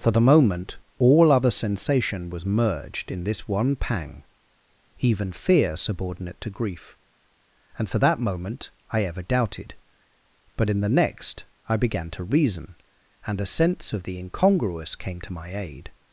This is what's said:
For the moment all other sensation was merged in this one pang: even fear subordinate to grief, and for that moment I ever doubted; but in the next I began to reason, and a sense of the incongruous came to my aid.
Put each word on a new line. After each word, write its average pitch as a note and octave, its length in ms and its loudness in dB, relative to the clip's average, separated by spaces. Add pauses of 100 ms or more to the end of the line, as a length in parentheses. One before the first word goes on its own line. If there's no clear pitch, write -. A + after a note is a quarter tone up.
For A#2 80 2
the A2 100 2
moment A#2 600 4 (180)
all D3+ 320 6
other B2+ 220 4
sensation G2+ 800 0
was E2+ 160 -8
merged G#2 680 -2
in F2+ 140 -6
this - 240 -2
one A2+ 260 0
pang: C#2+ 480 -4 (760)
even G#2 340 0
fear A2+ 420 2
subordinate F2+ 640 -4
to - 100 -8
grief, G2 480 -8 (800)
and A2 120 -2
for A2+ 100 0
that D3 180 4
moment G2 540 -4 (200)
I A2 120 0
ever F2+ 180 -4
doubted; A2+ 540 -4 (800)
but G#2+ 140 2
in G2+ 100 0
the G#2 80 0
next - 560 0 (240)
I A2+ 80 2
began G2+ 360 -2
to - 120 -8
reason, G2 540 0 (500)
and G2+ 140 -4
a G2+ 40 -2
sense - 460 0
of F#2+ 120 -4
the F#2 140 -6
incongruous F#2 760 0
came F2 240 -6
to - 140 -10
my F2 200 -10
aid. D#2+ 380 -10 (220)